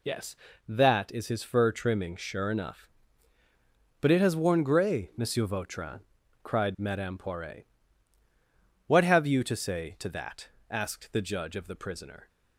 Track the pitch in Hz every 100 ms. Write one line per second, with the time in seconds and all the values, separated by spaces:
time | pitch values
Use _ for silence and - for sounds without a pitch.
0 | 143 - - - - - - 110 135 110
1 | 98 - - 113 - 123 117 - 120 107
2 | 87 90 - 98 98 107 87 - - _
3 | _ _ _ _ _ _ _ _ _ _
4 | 143 175 196 160 165 170 135 156 202 143
5 | 87 - 117 - 107 98 92 - 80 65
6 | _ _ _ _ - 117 101 95 101 98
7 | 95 92 95 85 80 - - _ _ _
8 | _ _ _ _ _ _ _ _ - 160
9 | 180 175 147 135 120 127 - 87 82 -
10 | 95 85 60 - - _ _ 113 104 -
11 | - 110 98 98 82 101 90 92 101 82
12 | 71 - - _ _